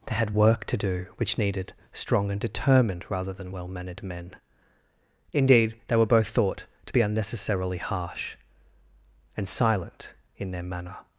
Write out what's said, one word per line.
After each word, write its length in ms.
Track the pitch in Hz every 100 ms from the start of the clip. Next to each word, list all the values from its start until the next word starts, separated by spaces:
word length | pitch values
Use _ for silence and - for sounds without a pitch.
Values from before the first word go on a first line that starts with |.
| -
They 80 |
had 240 | 104 107
work 300 | 104 107 113
to 120 | - 104
do 300 | 98 90 90 -
which 220 | 117 -
needed 340 | 101 98 92 - _
strong 400 | - - 110 101
and 80 | 101
determined 720 | 113 - - 131 113 87 -
rather 240 | 95 92
than 200 | 95 92
well 180 | 92 90
mannered 340 | 92 92 90
men. 340 | 95 87 90 - _ _ _ _ _ _ _ _ _
Indeed, 420 | 147 135 120 113 110 -
they 100 | 113
were 100 | 110
both 220 | 113 107
thought 380 | - 98 - - _
to 80 | -
be 80 | 127
unnecessarily 800 | 104 107 107 110 - 95 92 90
harsh 580 | - 95 87 - - - _ _ _ _ _ _ _ _ _ -
and 120 | 98
silent 640 | - 117 104 85 _ - - _ _
in 140 | 98
their 120 | 90
manner. 340 | 87 90 87 85 -